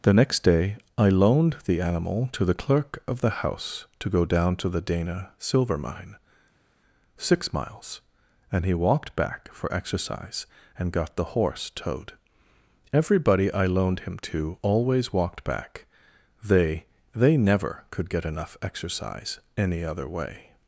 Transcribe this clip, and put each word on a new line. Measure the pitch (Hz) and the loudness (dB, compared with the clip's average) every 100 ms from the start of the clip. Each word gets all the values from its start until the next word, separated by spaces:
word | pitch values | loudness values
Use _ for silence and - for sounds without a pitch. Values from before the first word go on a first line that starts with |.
The | - | 6
next | 101 131 - | 6 6 4
day | 92 82 95 107 _ - | 4 4 2 -4 _ 2
I | 101 | 4
loaned | 95 101 139 165 - | 6 6 6 2 0
the | - 85 | -2 0
animal | 87 85 85 98 127 | 0 0 -2 -2 -4
to | - | 0
the | 90 | 0
Clerk | 90 - 143 147 - - | 0 2 0 0 -10 -8
of | 123 | -2
the | 113 - | -2 0
House | - - - - - _ | -4 -4 -10 -12 -16 _
to | 95 | 0
go | 92 | 2
down | 87 85 87 90 | 4 2 2 0
to | 95 | -2
the | 87 | -2
Dana | 85 85 85 90 95 _ | -2 -2 -2 -6 -10 _
silver | - 131 123 | -2 0 0
mine, | 76 64 90 92 - _ _ _ _ _ _ _ _ _ _ | -2 -4 -10 -16 -20 _ _ _ _ _ _ _ _ _ _
six | - 175 - | 0 2 2
miles, | - - 110 - - _ _ _ _ _ | -4 -6 -12 -14 -16 _ _ _ _ _
and | 95 | -2
he | 92 | 0
walked | 87 87 147 - - | 2 2 0 -2 -4
back | 82 - - | -4 -6 -16
for | - - | -10 -6
exercise, | - - 95 - - - - - _ _ - | -6 -4 -6 -6 -10 -10 -12 -14 _ _ -6
and | 90 | -4
got | 85 80 - | -2 -4 -4
the | 85 | -4
horse | 120 92 - - | 0 -2 -2 -12
towed. | - - 64 - - _ _ _ _ _ _ _ | -8 -8 -8 -10 -20 _ _ _ _ _ _ _
Everybody | 143 160 202 139 95 95 | -2 2 2 4 4 2
I | 101 95 | 2 2
loaned | 92 92 90 | 2 2 0
him | - 90 - | -6 -12 -6
to | 80 78 90 | -4 -4 -4
always | 101 107 123 131 120 | 0 0 2 0 0
walked | 95 87 - | -2 -2 -4
back; | - 60 - - _ _ _ _ _ _ | -6 -6 -8 -18 _ _ _ _ _ _
they | 104 95 80 78 _ _ _ | 2 4 4 -2 _ _ _
they | 110 127 | 2 4
never | 156 101 101 69 - _ | 6 4 2 0 -8 _
could | - 90 | -8 -4
get | 87 80 | -2 -4
enough | 78 80 - | -6 -10 -8
exercise | 95 - 87 - 53 - - - _ - | -10 -8 -8 -8 -8 -10 -12 -14 _ -4
any | 95 85 | -2 -2
other | 82 80 67 | -4 -6 -6
way. | 87 67 - - _ | -6 -8 -10 -20 _